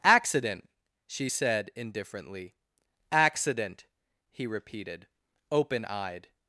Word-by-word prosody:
"Accident," - - +6 0.4
she 135 -2 -4
said 110 -4 +1
indifferently. 100 -5 -10 0.6
"Accident!" 140 -10 +3 0.4
he 130 - -8
repeated, 110 -2 -8 0.5
open 135 -6 +2
eyed. 95 -4 -7
110 Hz, 85 wpm, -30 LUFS, 100-125 Hz, 0.6 s, Accident